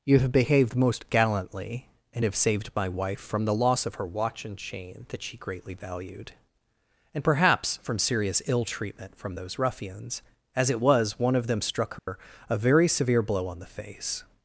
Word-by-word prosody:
You 140 0 +6
have 130 -1 0
behaved 130 -1 +4
most 125 -2 0
gallantly, 110 +1 -1 0.2
and 120 -1 -2
have 105 -3 -1
saved 110 -1 +5
my 100 -3 -2
wife 95 +2 -5
from 105 0 -4
the 105 -1 0
loss 125 +3 +3
of - - -7
her - - -6
watch 110 +7 -5
and 105 -3 -11
chain 95 -2 -12
that - - -10
she - - -8
greatly 95 0 -10
valued, 90 +1 -12 0.8
and - - -5
perhaps - - +3
from - - -5
serious 105 -6 +3
ill 120 -3 0
treatment 95 -4 -9
from 95 -2 -9
those 90 0 -9
ruffians; 120 -2 -5 0.3
as 130 +1 +3
it 115 -4 -2
was, 115 -6 +3
one 125 +1 +1
of 125 -2 0
them 115 -5 -1
struck - - -2
her - - -11 0.3
a 115 - 0
very 145 +10 +5
severe 125 -7 +4
blow 100 -4 -3
on 90 -1 -11
the 95 - -15
face. - - -7
110 Hz, 190 wpm, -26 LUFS, 95-125 Hz, 0.8 s, You